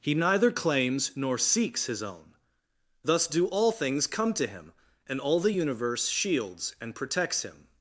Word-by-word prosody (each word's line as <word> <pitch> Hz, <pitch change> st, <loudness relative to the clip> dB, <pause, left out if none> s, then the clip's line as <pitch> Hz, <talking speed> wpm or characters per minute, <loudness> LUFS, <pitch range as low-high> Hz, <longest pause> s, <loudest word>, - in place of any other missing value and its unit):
He 150 Hz, 0 st, 0 dB
neither 195 Hz, +9 st, +4 dB
claims 135 Hz, -, +1 dB
nor 135 Hz, -2 st, -2 dB
seeks 210 Hz, -, +3 dB
his 115 Hz, -4 st, -5 dB
own; 90 Hz, -7 st, -11 dB, 0.7 s
thus 165 Hz, +1 st, +3 dB
do 170 Hz, +2 st, +2 dB
all 215 Hz, +4 st, +2 dB
things 145 Hz, -9 st, 0 dB
come 220 Hz, +6 st, -1 dB
to -, -, 0 dB
him, 85 Hz, -5 st, -16 dB, 0.4 s
and 135 Hz, 0 st, -4 dB
all 150 Hz, +5 st, +1 dB
the 210 Hz, +4 st, +2 dB
universe 120 Hz, -, -1 dB
shields 95 Hz, -, -1 dB
and 115 Hz, 0 st, -10 dB
protects -, -, -1 dB
him. -, -, -15 dB
140 Hz, 170 wpm, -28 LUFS, 120-180 Hz, 0.7 s, neither